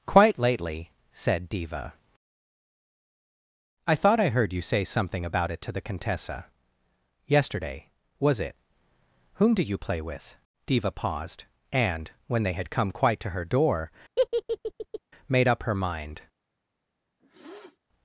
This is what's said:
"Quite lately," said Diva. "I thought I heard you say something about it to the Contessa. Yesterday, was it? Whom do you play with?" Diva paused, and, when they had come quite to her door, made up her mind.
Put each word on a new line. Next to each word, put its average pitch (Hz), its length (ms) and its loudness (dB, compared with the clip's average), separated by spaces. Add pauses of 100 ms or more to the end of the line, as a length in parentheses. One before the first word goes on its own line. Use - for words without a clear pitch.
"Quite 208 340 8
lately," 85 520 -2 (200)
said 90 360 -2
Diva. 82 460 -6 (1900)
"I 160 80 4
thought 208 240 4
I 185 100 4
heard 107 240 0
you 90 80 -2
say 104 220 0
something 90 420 -2
about 87 260 0
it 85 100 -8
to - 100 -8
the 95 100 -6
Contessa. - 680 -6 (800)
Yesterday, 85 640 0 (300)
was 135 200 2
it? 78 160 -6 (800)
Whom 226 180 4
do 202 100 2
you 98 140 -2
play 87 240 -4
with?" 78 340 -10 (300)
Diva 113 260 2
paused, 82 540 -6 (260)
and, 90 400 -2 (160)
when 117 160 0
they 92 100 0
had 87 160 -6
come 101 220 0
quite 117 300 0
to 101 100 -6
her 87 140 -4
door, 107 460 0 (1400)
made 127 200 2
up 120 140 0
her 107 120 -2
mind. 80 480 -6 (1800)